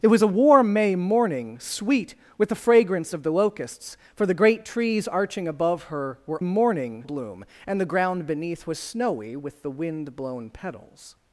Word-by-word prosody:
It 220 Hz, -, +7 dB
was 225 Hz, 0 st, +6 dB
a 215 Hz, -, +7 dB
warm 255 Hz, +2 st, +7 dB
May 210 Hz, -3 st, +3 dB
morning, 180 Hz, -, 0 dB
sweet 255 Hz, -, -2 dB, 0.2 s
with 215 Hz, -, +2 dB
the 225 Hz, -, -3 dB
fragrance 220 Hz, -9 st, +4 dB
of 170 Hz, -5 st, -8 dB
the 155 Hz, -, -1 dB
locusts, 205 Hz, +4 st, -2 dB, 0.2 s
for 210 Hz, -, +1 dB
the 185 Hz, -, +1 dB
great 220 Hz, +4 st, +4 dB
trees 225 Hz, -4 st, -2 dB
arching 195 Hz, +1 st, -3 dB
above 165 Hz, +2 st, -1 dB
her 140 Hz, -5 st, -8 dB
were 155 Hz, +1 st, -6 dB
morning 180 Hz, -, 0 dB
abloom, 130 Hz, -8 st, -10 dB, 0.2 s
and 195 Hz, 0 st, -3 dB
the 190 Hz, -, 0 dB
ground 185 Hz, -1 st, -1 dB
beneath 165 Hz, +1 st, -6 dB
was 160 Hz, -1 st, -6 dB
snowy 160 Hz, -, -4 dB
with 145 Hz, 0 st, -12 dB
the 145 Hz, -, -7 dB
wind 155 Hz, -2 st, -8 dB
blown 125 Hz, -4 st, -9 dB
petals. -, -, -15 dB
180 Hz, 180 wpm, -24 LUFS, 145-215 Hz, 0.2 s, It